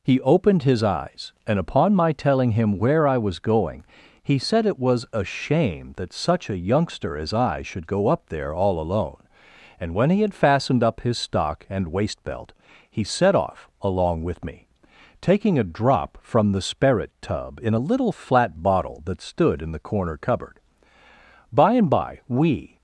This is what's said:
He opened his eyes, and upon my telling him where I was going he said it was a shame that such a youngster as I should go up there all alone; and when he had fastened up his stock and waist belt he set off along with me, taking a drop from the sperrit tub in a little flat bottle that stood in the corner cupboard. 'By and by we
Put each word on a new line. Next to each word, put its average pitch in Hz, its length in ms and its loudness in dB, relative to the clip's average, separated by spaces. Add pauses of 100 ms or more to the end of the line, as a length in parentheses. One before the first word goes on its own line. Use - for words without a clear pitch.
He 127 180 4
opened 180 420 4
his 123 180 2
eyes, 87 500 -4 (140)
and 104 140 0
upon 156 360 2
my 165 160 4
telling 131 400 2
him 104 280 0
where 147 280 2
I 131 100 2
was 104 220 -2
going 98 440 0 (400)
he 143 140 0
said 220 280 0
it 196 140 0
was 123 320 0
a 107 120 -4
shame 87 720 -2
that 92 160 -10
such - 360 -2
a 101 80 -4
youngster 95 600 -2
as 78 160 -6
I 104 300 -2
should 82 240 -10
go 101 200 0
up 165 220 -2
there 76 240 -6
all 90 260 0
alone; 82 380 -4 (600)
and 85 140 -8
when 117 160 2
he 196 120 2
had 214 120 -2
fastened 139 500 2
up 113 180 0
his 120 180 -2
stock 78 500 -4
and 95 220 -4
waist 101 320 -4
belt 62 300 -12 (360)
he 110 140 -4
set 180 320 2
off - 340 -4 (100)
along 90 440 0
with 87 200 -8
me, - 220 -12 (560)
taking 190 380 2
a 117 40 2
drop 98 600 0
from 107 280 2
the 95 120 -2
sperrit 113 480 0 (100)
tub 69 400 -8
in 110 140 0
a 123 140 -2
little 247 260 -2
flat 101 500 0
bottle 73 400 0
that 87 160 -8
stood 101 420 -2
in 80 100 -8
the 90 80 -8
corner 87 360 -4
cupboard. - 460 -6 (920)
'By 160 220 4
and 214 160 4
by 69 360 0
we 131 580 0